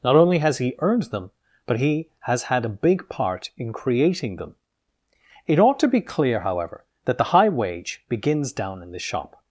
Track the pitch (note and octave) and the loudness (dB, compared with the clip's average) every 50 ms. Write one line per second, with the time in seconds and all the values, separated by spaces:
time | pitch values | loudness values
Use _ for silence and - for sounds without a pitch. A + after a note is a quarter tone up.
0 | - B2+ C3+ D#3 E3+ F3 F3+ E3 D3+ D#3 C3+ - B2+ B2 - - D3+ F#3+ A#3 B3 | 2 6 6 6 6 6 4 2 2 0 0 0 -2 -4 -2 -2 0 0 0 0
1 | E3+ - - G2+ F#2 F#2+ _ _ _ _ _ _ _ - B2 A#2 C3+ D3+ D3+ D#3 | -2 -2 -6 -8 -8 -10 _ _ _ _ _ _ _ -4 -2 0 2 0 0 -2
2 | D#3+ _ _ _ - - A#2+ A#2+ - - B2+ B2+ A2+ A2 G2+ - - E3+ F#3+ F#3 | -4 _ _ _ -4 -2 -2 -2 0 -2 -2 -2 -2 -4 -6 0 2 2 2 2
3 | - _ - - A#2+ F#2 F#2 - - - _ - B2+ A2+ A2 - - C3+ A#2+ A#2+ | -2 _ -6 -4 -4 -4 -4 -6 -10 -16 _ -10 -10 -8 -8 -6 -2 0 2 4
4 | C#3+ F3 F#3 - - A2 F#2 E2 E2+ D#2 - _ _ _ _ _ _ _ _ _ | 2 2 2 -2 -6 -8 -8 -8 -12 -14 -14 _ _ _ _ _ _ _ _ _
5 | _ _ _ _ _ _ - - _ - D#3 D3+ G3+ B3 C#4 - - B3+ B3 A#3 | _ _ _ _ _ _ -20 -14 _ 0 4 6 6 4 4 2 2 2 2 0
6 | - - - - D3 B2+ A#2 G2+ F2 G2 F#2 F2 E2+ E2 - - _ _ _ _ | 0 -2 -2 0 0 2 0 0 -2 -2 -2 -2 -4 -6 -10 -18 _ _ _ _
7 | _ - B2 - A#2 - - F3+ G#3+ G#3+ F3 B2 A2 F2+ F2 F2 - - - - | _ -4 0 0 0 4 4 4 4 4 2 0 -2 -4 -4 -8 -10 -12 -14 -14
8 | _ _ B2 G#2+ - D3 D3+ D3+ C#3+ B2 - - G2+ G2 F#2+ F#2 F2 F2+ F2 F2+ | _ _ -6 -2 0 -2 0 0 -2 -4 -6 -6 -6 -6 -8 -12 -14 -14 -12 -10
9 | - - - E2+ D2 - - _ _ _ | -8 -6 -6 -6 -8 -8 -20 _ _ _